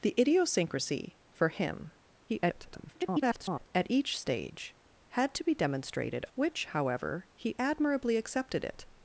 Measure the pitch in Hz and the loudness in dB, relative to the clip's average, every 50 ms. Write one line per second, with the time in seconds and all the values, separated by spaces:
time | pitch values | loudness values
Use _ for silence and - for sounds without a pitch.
0 | - 220 - - 247 277 320 370 349 320 - 196 170 165 - 135 - - 143 - | 0 2 4 4 6 6 6 6 4 4 4 2 2 2 -2 -4 -2 -2 -4 -4
1 | - - - - _ - - - 170 160 - - 160 143 - - - 156 - - | -4 -10 -14 -20 _ -20 0 2 2 2 2 0 -2 -2 -2 -6 -10 -14 -16 -20
2 | _ - _ _ - - 226 - - 175 - - - - - - - - - - | _ -20 _ _ -6 -6 -2 0 0 0 0 -2 -12 -16 -14 -16 -16 -16 -8 -8
3 | 359 359 370 302 - - - - - 196 170 127 - - - 180 180 - 233 269 | -4 0 0 2 2 2 0 0 -2 -4 -4 -4 -6 -2 0 0 2 4 2 2
4 | 277 - - - - - 127 107 71 - - - - - - _ _ - - - | 2 0 -4 -4 -2 -2 -2 -2 -2 -8 -10 -12 -14 -14 -16 _ _ -20 -20 -20
5 | - - - 247 262 277 - - 339 339 311 - 160 143 139 135 135 - - 131 | -20 -4 0 0 0 2 0 -2 0 0 2 2 2 0 0 -2 -4 -4 -4 -4
6 | 117 117 120 123 - - _ - 277 330 - - - - - 151 143 131 123 123 | -2 -2 -4 -4 -6 -6 _ 0 0 0 0 -4 -8 -2 -2 0 0 0 0 0
7 | - - - 175 - - - - - 226 - - 247 277 302 - 302 294 285 262 | -2 -2 -4 -4 -8 -12 -20 -6 -6 -6 -2 0 0 0 2 2 2 2 2 2
8 | - 240 226 220 220 - - 262 262 - - 151 - - - - - - - - | 2 2 2 2 0 0 -4 -4 -2 0 -4 -2 -2 -4 -8 -10 -18 -18 -20 -20